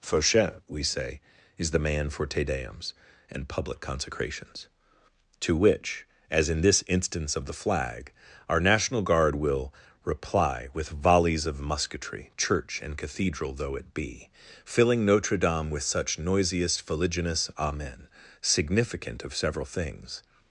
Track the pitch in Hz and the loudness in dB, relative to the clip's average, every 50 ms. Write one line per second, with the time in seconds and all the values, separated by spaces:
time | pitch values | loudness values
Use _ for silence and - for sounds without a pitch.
0 | - - 87 78 78 - - 113 104 82 - - _ - 78 76 76 - - 78 | -2 0 0 2 2 4 4 4 4 4 -2 -10 _ -10 -8 -4 -4 -4 -4 -4
1 | 67 62 67 - _ _ _ - _ _ _ - 90 78 76 78 76 78 73 73 | -6 -8 -10 -14 _ _ _ -20 _ _ _ -6 -4 0 0 0 0 2 0 0
2 | 73 73 - - 73 71 - 78 71 71 67 65 64 50 50 - - - - _ | 0 -2 -2 -4 -6 -2 -2 -2 -2 -2 -2 -6 -6 -10 -12 -12 -14 -14 -14 _
3 | - - - _ _ _ - 67 67 - - - 78 - - - - - 67 67 | -20 -20 -20 _ _ _ -10 -10 -8 -6 -6 -6 -4 -6 -8 -8 -6 -8 -6 -6
4 | - - - - 62 58 - - - - - - - _ _ _ _ _ _ _ | -8 -10 -6 -6 -6 -6 -6 -12 -14 -14 -16 -18 -18 _ _ _ _ _ _ _
5 | _ _ _ _ _ _ _ _ - - 85 80 101 104 82 - - - - - | _ _ _ _ _ _ _ _ 0 0 2 6 6 6 6 4 -4 -8 -10 -10
6 | - _ _ _ _ _ 80 82 78 73 80 80 82 101 95 - - - 92 92 | -12 _ _ _ _ _ 2 2 2 2 2 4 6 6 4 4 2 0 0 0
7 | - - - 87 78 73 - 80 69 67 - - - 110 98 78 64 58 57 60 | 0 -2 -4 -4 -4 -4 -4 -6 -6 -6 -10 -4 -2 -2 0 0 -2 -4 -6 -10
8 | 67 - _ _ - - - - - - 80 82 85 95 107 107 - - 131 117 | -14 -16 _ _ -20 -20 -20 -20 -4 0 2 4 6 6 4 4 2 0 0 -2
9 | 95 90 85 82 80 76 73 73 76 73 69 67 65 67 - - - - _ _ | 2 4 4 6 6 4 4 2 0 0 0 0 -2 -8 -12 -18 -20 -20 _ _
10 | _ 76 76 - - - - 98 85 71 65 60 62 67 - 80 78 - 80 73 | _ -6 -6 -6 -6 0 2 2 4 2 0 -4 -10 -8 -6 -6 -6 -6 -8 2
11 | 71 90 87 87 85 85 82 78 78 82 71 69 71 73 76 73 - - - - | 6 8 8 8 6 4 2 0 -2 -4 -4 -4 -4 -4 -2 -2 -4 -6 -6 -10
12 | - - - - - - _ - - - 98 71 - - - - - 76 73 71 | -10 -10 -10 -12 -14 -16 _ -4 0 0 0 0 -2 -6 -10 -8 -8 -8 -8 -8
13 | - 69 - - 98 92 78 - 80 69 67 69 73 69 67 67 - - _ 78 | -8 -10 -4 -2 -2 -2 -2 -2 -6 -6 -4 -6 -6 -4 -4 -8 -8 -8 _ -8
14 | 73 60 62 - - _ _ - - - - - _ - - 120 117 120 123 117 | -8 -8 -10 -14 -20 _ _ -20 -20 -20 -20 -20 _ 0 4 6 6 6 6 4
15 | 107 101 101 107 101 - 107 90 92 87 82 80 78 78 76 73 - - - 87 | 6 6 6 6 4 2 0 2 2 2 2 0 -2 -2 -4 -4 -2 -2 -2 -2
16 | 78 - - - 78 87 95 98 95 87 90 87 87 82 - - - - 82 76 | -2 -2 -4 -2 0 2 2 2 2 2 0 0 0 0 -2 -4 -4 -4 -2 0
17 | 87 90 85 90 85 85 82 - - - - - 76 76 76 73 73 64 - - | 0 0 0 0 -2 0 0 -2 -4 -4 -4 -4 -4 -4 -2 -4 -8 -10 -12 -16
18 | - _ _ - - - - _ - - - - 80 73 95 113 120 - - - | -20 _ _ -20 -20 -20 -20 _ -2 0 2 2 2 2 2 2 2 0 -4 -10
19 | - - 57 - - 67 - - - 80 - 73 65 - - 95 85 69 50 50 | -8 -10 -10 -10 -10 -8 -6 -2 -2 -2 -2 -4 -8 -6 -6 -6 -6 -6 -8 -12
20 | - - - - _ _ _ _ _ _ | -14 -14 -14 -16 _ _ _ _ _ _